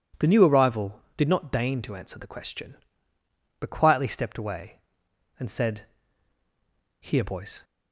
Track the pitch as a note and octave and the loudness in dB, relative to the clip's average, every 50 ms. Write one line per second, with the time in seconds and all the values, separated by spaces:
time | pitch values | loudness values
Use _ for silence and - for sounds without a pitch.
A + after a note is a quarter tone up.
0 | _ _ - _ - D#3 G3 A3+ F#3+ D#3 C#3 C3+ C3 B2+ A#2 A2+ G#2 G2 G#2 - | _ _ -4 _ 4 4 8 8 8 8 8 6 4 4 0 -2 -6 -6 -8 -14
1 | _ _ _ - D3 C#3+ F#3 - - B2+ - A#2+ A#2+ B2+ C3+ B2+ G#2 - G2+ F#2 | _ _ _ -2 2 2 2 0 0 -4 -4 -4 -2 -2 -4 -6 -6 -8 -12 -12
2 | F#2+ - - G2+ - - - - - - - - - - - _ _ _ _ _ | -10 -12 -12 -12 -14 -14 -14 -12 -10 -10 -10 -10 -12 -14 -18 _ _ _ _ _
3 | _ _ _ _ _ _ _ _ _ _ _ _ - - - - D#3+ D#3 D3 B2+ | _ _ _ _ _ _ _ _ _ _ _ _ -10 -10 -2 2 4 4 4 4
4 | C#3 A2+ - - B2 G#2+ - - G#2+ G#2+ F#2+ E2+ E2+ - - _ _ _ _ _ | 0 -4 -2 -4 -4 -6 -6 -8 -6 -6 -8 -8 -10 -16 -20 _ _ _ _ _
5 | _ _ _ _ _ _ _ _ C3 A2+ - - A#2+ A2+ G#2+ G#2 - _ _ _ | _ _ _ _ _ _ _ _ -8 -6 -2 -2 -2 -2 -2 -6 -14 _ _ _
6 | _ _ _ _ _ _ _ _ _ _ _ _ _ _ _ _ _ _ _ _ | _ _ _ _ _ _ _ _ _ _ _ _ _ _ _ _ _ _ _ _
7 | _ - - C3 G#2+ - G2 F2 F#2+ - - - _ _ _ _ _ _ | _ -2 -2 -2 -2 -2 -8 -8 -8 -10 -12 -12 _ _ _ _ _ _